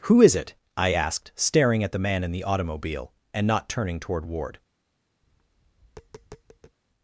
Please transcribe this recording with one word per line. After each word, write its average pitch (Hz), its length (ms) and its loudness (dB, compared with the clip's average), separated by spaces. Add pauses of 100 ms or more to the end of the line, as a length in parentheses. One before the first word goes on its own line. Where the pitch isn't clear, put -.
"Who 240 140 6
is 170 160 8
it?" - 200 -8 (200)
I 92 180 2
asked, 80 420 -4
staring 120 480 2
at 98 80 -4
the 98 100 -4
man 95 220 -2
in 87 80 -4
the 92 120 -6
automobile 80 680 -4 (220)
and 104 100 -2
not 107 240 -2
turning 90 300 -6
toward 85 260 -6
Ward. 82 340 -8 (2500)